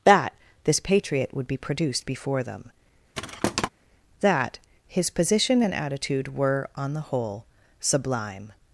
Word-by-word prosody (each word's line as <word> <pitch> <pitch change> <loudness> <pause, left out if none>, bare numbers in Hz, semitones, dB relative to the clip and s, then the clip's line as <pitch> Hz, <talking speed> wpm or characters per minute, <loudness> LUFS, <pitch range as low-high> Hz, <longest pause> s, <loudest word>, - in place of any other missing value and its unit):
That, - - +8 0.3
this 155 0 +5
patriot 155 -9 +2
would 135 -2 -5
be 135 - -3
produced 145 -2 -2
before 135 0 -2
them. - - -12 1.5
That, - - +3 0.3
his 180 -3 +1
position 215 +8 +4
and 215 -5 +3
attitude 140 -1 -3
were, 135 0 +1
on 140 -1 -4
the 155 -1 -7
whole, 115 -4 -3 0.3
sublime. 110 -7 -1
140 Hz, 125 wpm, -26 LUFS, 130-155 Hz, 1.5 s, That